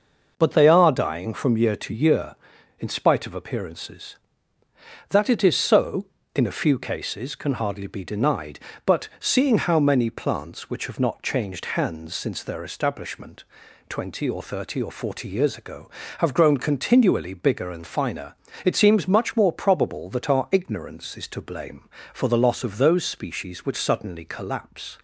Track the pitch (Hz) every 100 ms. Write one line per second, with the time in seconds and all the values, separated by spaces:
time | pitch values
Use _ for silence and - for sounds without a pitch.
0 | _ _ _ _ 160 - 151 175 175 127
1 | 80 82 95 107 131 113 113 107 - 113
2 | 156 123 76 - _ - _ _ 113 -
3 | 170 143 - 90 - 117 90 82 - 90
4 | - - _ _ _ _ _ _ - -
5 | _ 202 208 233 185 - - 196 85 131
6 | - _ _ - 110 - 156 131 - 82
7 | - 95 135 - 147 131 107 101 98 98
8 | 92 104 139 104 76 - - - - 175
9 | - - - - 285 202 147 165 143 135
10 | 117 - 147 87 80 - - 117 - 113
11 | 123 - - 135 101 92 - - 131 80
12 | 82 - 120 95 - 85 87 - 143 135
13 | 87 - - - - - - - _ -
14 | 95 - 143 90 - 98 98 139 98 -
15 | 113 - 104 98 143 - - 73 - -
16 | - - 156 127 156 139 - 139 - 254
17 | 220 110 78 92 147 - 90 85 82 -
18 | 135 78 71 _ _ - 190 - 208 214
19 | 170 202 240 - 196 - - 170 107 78
20 | 87 117 - 135 - 190 180 95 76 78
21 | - - - - 90 85 73 71 _ -
22 | - - 123 120 123 - 110 101 143 175
23 | - - 87 - 92 92 - - - 127
24 | 101 85 80 - 101 131 - - - -